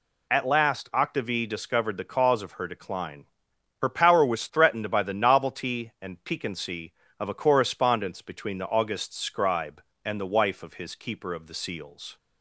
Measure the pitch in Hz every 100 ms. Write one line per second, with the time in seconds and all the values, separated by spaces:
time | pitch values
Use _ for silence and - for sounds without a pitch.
0 | _ _ _ 131 127 147 151 127 - 120
1 | 147 143 117 120 113 107 - 120 110 92
2 | 95 - 127 120 95 - 90 87 - 92
3 | 82 73 - _ _ _ _ _ 127 -
4 | 170 175 139 113 - 160 160 113 107 104
5 | 95 98 120 135 131 131 131 120 113 _
6 | 95 90 - 160 110 92 - 87 82 _
7 | _ _ 101 98 151 139 120 - 123 117
8 | 98 - - 92 107 95 92 110 107 101
9 | - - - - 98 87 78 76 _ _
10 | - 104 95 104 104 92 82 - 87 -
11 | - 98 92 82 80 82 - 85 73 -
12 | - - _ _